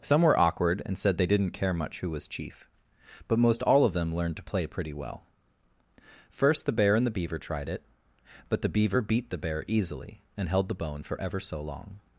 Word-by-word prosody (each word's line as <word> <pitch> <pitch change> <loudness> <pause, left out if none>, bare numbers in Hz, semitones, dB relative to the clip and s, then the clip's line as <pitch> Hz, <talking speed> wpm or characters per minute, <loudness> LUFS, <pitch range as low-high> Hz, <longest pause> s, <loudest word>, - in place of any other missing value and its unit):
"Some 150 +4 +5
were 165 - +6
awkward 85 +2 +3
and 95 - -4
said 95 -4 +3
they 90 - +3
didn't 100 -2 +2
care 95 -1 -1
much 80 -3 -5
who 90 - -4
was 75 -2 -5
chief, - - -9 0.6
but 115 - +2
most 120 -1 +4
all 140 - +6
of - - +1
them 85 -2 -1
learned 85 -1 -2
to - - -11
play - - -2
pretty 75 - -6
well. 70 -4 -10 1.0
First 145 +3 +3
the - - +1
Bear 105 -2 +4
and 115 +3 +3
the 120 - 0
Beaver 85 -6 -4
tried 75 -3 -6
it, - - -6 0.7
but - - 0
the - - 0
Beaver 105 +3 +2
beat 115 +2 -1
the 90 - -4
Bear 80 0 -4
easily 105 0 -2
and 95 -5 -4
held 95 +1 +1
the - - -2
bone 75 -4 -6
for - - -7
ever - - -4
so 75 - -5
long. 75 +7 -11
95 Hz, 220 wpm, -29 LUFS, 80-110 Hz, 1.0 s, were